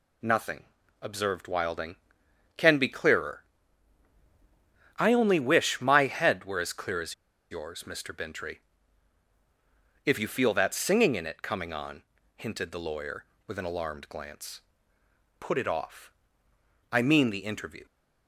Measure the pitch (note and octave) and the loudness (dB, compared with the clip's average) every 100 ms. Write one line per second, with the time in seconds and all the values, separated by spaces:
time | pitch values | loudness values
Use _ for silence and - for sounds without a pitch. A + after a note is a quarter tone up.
0 | _ _ A2+ A2 - D#2 - _ _ _ | _ _ 2 2 2 -12 -14 _ _ _
1 | A2 G2+ G2+ F2+ - F2+ E2+ E2 E2 F#2+ | -10 -2 0 -2 -2 0 0 -4 -8 -12
2 | _ _ _ _ _ - E3 D3 B2+ - | _ _ _ _ _ 4 4 6 0 2
3 | E3 G#2 D2 - _ _ _ _ _ _ | 2 2 0 -12 _ _ _ _ _ _
4 | _ _ _ _ _ _ _ _ _ - | _ _ _ _ _ _ _ _ _ 0
5 | F#3 A#3+ A3 F3+ B2 D3+ - - B2+ C#3+ | 4 6 6 4 6 4 4 -2 4 6
6 | C3+ - D#3+ F#2+ F#2+ F#2+ F2 - - F2 | 6 2 2 2 -4 -4 -4 -6 -4 -4
7 | E2 - _ _ _ E2+ D#2 F2 - E2+ | -4 -10 _ _ _ -10 -10 -12 -12 -10
8 | - - D#2+ D#2+ D#2 D#2 _ _ _ _ | -12 -10 -10 -8 -12 -12 _ _ _ _
9 | _ _ _ _ _ _ _ _ _ _ | _ _ _ _ _ _ _ _ _ _
10 | - B2 G#2+ - B2 G2 F#2+ - - G#3 | 0 0 -2 2 2 4 0 0 0 4
11 | G#3 G#2+ D#2+ - - G2+ E2+ D#2 C#2+ C#2 | 4 2 -6 -10 -6 -6 -6 -8 -10 -14
12 | _ _ _ _ A2+ F#2+ F2 F2 E2 D#2 | _ _ _ _ -10 -8 -8 -6 -6 -6
13 | D2 - _ _ - G2+ F2+ F2 D#2+ D2 | -8 -10 _ _ -10 -8 -6 -4 -6 -8
14 | - D#2+ D2 - - - _ _ _ _ | -12 -12 -12 -14 -16 -16 _ _ _ _
15 | _ _ _ _ - C3 G2+ D#2+ - - | _ _ _ _ -2 0 2 -2 -2 -14
16 | - _ _ _ _ _ _ _ _ A#2+ | -20 _ _ _ _ _ _ _ _ 0
17 | B2 D#3 B2 G2 G2+ G#2 F2 - - _ | 4 4 4 0 -8 -8 -10 -16 -20 _
18 | _ _ | _ _